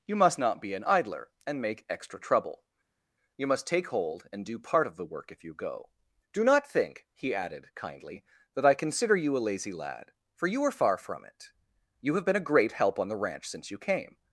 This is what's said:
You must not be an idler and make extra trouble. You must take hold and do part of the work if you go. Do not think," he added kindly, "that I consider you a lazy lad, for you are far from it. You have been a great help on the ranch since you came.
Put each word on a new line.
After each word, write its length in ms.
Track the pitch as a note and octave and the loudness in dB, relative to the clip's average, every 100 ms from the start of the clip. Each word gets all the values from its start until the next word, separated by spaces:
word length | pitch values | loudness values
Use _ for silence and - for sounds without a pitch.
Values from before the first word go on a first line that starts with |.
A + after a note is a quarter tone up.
| - | -4
You 80 | |
must 240 | G#3 F3+ - | 4 4 6
not 220 | A#2+ D#2+ | 0 0
be 120 | G2 | -6
an 100 | F#2+ | -4
idler 460 | G#2+ F#3+ B2 D2 A#1 _ | 2 2 2 -6 -12 _
and 160 | - C#3+ | -8 -4
make 240 | A2 A2 - | -4 -6 -8
extra 300 | F2 - G2 | -10 -8 -14
trouble. 440 | - A#2+ F2 - _ _ _ _ _ _ _ - | 2 2 2 -14 _ _ _ _ _ _ _ -6
You 80 | C#3 | 0
must 220 | C3 - | 0 0
take 200 | E3+ F3+ | -2 0
hold 380 | A2+ E2 - - | -2 -2 -6 -10
and 120 | G2+ | -10
do 140 | F#2+ A#2 | -8 -10
part 280 | - E3 B2+ | 0 2 2
of 100 | E2+ | -4
the 100 | E2+ | -10
work 260 | D#2+ - | -10 -12
if 120 | E2 | -16
you 100 | D#2+ | -16
go. 360 | D#2 F2+ A#1+ - _ _ _ _ | -8 -8 -8 -14 _ _ _ _
Do 120 | - | 0
not 260 | A#3 C#4+ C#4+ | 4 4 2
think," 360 | D#3+ E2+ - _ | -2 -2 -6 _
he 220 | _ C3 G2 | _ -6 -4
added 340 | F2 D2 C2+ - | -6 -10 -16 -12
kindly, 480 | F#2 C#2 D2 - _ _ _ - | -12 -12 -16 -16 _ _ _ 4
"that 100 | C#3 | 6
I 80 | |
consider 420 | C#3 D#3 - A#3 G3 | 6 0 -2 2 4
you 220 | D3 C3+ | 4 0
a 80 | A2 | 0
lazy 260 | G2 G#2 | -2 -6
lad, 380 | E2+ C#2+ A#1 - _ _ | -8 -8 -10 -16 _ _
for 140 | _ F3 | _ -2
you 160 | A#3+ | 0
are 80 | C#4+ | -2
far 260 | - A#2 F#2 | 2 2 2
from 260 | - E2 | -4 -12
it. 260 | - _ - _ _ _ _ _ | -12 _ -20 _ _ _ _ _
You 140 | C3 F3 | -2 0
have 100 | F#3 | 2
been 100 | G3+ | 0
a 140 | D3 | 4
great 220 | D3 G#2+ | 4 4
help 260 | - G2+ G2+ | 4 2 2
on 120 | G2 | -4
the 60 | G#2+ | -2
ranch 320 | G2 C#2 - | -4 -6 -12
since 220 | D#2+ - | -12 -12
you 80 | G2 | -10
came. 400 | - F3+ - _ _ | -4 -4 -4 _ _